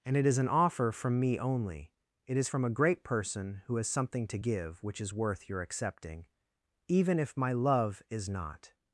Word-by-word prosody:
And 130 +2 +1
it 140 - +4
is 140 -2 +6
an 130 -1 +3
offer 135 -5 +4
from 125 +3 0
me 125 -2 +2
only; 100 - -3 0.3
it 130 0 -1
is 135 -2 +2
from 135 -3 0
a - - +1
great 150 +10 +3
person 100 -4 -3
who 120 - -1
has 110 -2 -1
something 125 -4 -1
to 105 - -5
give 95 -6 -4
which 105 +1 -7
is 100 -1 -5
worth 105 -3 -3
your 95 -2 -4
accepting, 85 -1 -7 0.6
even 180 -1 +4
if 145 -4 -2
my 130 -2 0
love 120 -5 +2
is 110 -3 -5
not!" 85 -6 -8
120 Hz, 200 wpm, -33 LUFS, 100-130 Hz, 0.6 s, is